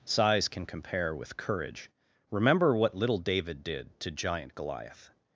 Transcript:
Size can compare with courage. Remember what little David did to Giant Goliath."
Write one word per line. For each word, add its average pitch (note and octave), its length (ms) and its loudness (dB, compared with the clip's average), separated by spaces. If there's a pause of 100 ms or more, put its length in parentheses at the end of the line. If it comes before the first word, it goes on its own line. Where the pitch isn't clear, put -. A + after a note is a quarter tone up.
Size G#2+ 440 4
can F2+ 180 -6
compare E2+ 500 -4
with B1+ 220 -10
courage. D2+ 520 -6 (400)
Remember C3+ 460 4
what A2 200 4
little A2 220 2
David E2+ 460 -2
did C#2 360 -8
to F2+ 120 -6
Giant D#2+ 440 -4
Goliath." C2 560 -10 (240)